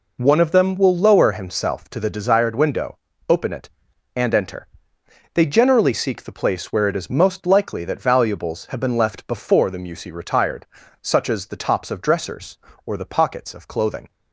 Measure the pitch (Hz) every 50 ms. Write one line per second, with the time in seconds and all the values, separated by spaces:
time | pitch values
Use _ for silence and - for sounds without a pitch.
0 | _ _ _ - 123 135 147 165 170 151 - 185 185 190 190 185 196 185 180 175
1 | 185 214 208 190 139 110 95 104 98 90 - - - 90 69 - - _ - 117
2 | 98 107 87 104 101 120 117 113 117 117 107 120 151 156 127 90 73 62 - _
3 | _ _ _ _ _ - 170 170 - 101 87 67 - - _ _ _ _ _ _
4 | _ _ _ 123 123 117 107 107 95 - - - - _ - - _ _ _ _
5 | _ _ _ _ _ _ _ 170 170 147 143 214 247 262 262 240 185 139 113 -
6 | - 135 120 - - - - - - 107 95 87 - - - 107 104 101 92 95
7 | 87 - 123 143 180 190 180 - _ 175 190 208 202 - - 90 85 87 90 -
8 | - 127 123 131 120 110 104 87 87 82 82 - - - - 117 123 127 120 117
9 | 113 107 - - _ - 120 - - - 202 165 113 95 92 90 90 87 85 -
10 | - 92 80 85 80 - - 127 104 82 65 60 - _ _ - - - _ _
11 | _ - - 143 - - 117 101 - _ 110 98 - - 120 101 - - 107 92
12 | - 151 160 170 - - 73 - - - - _ _ - - _ _ - 104 87
13 | 90 _ - - 160 147 - - _ - - 87 - - - 117 107 107 110 -
14 | - - _ _ _ _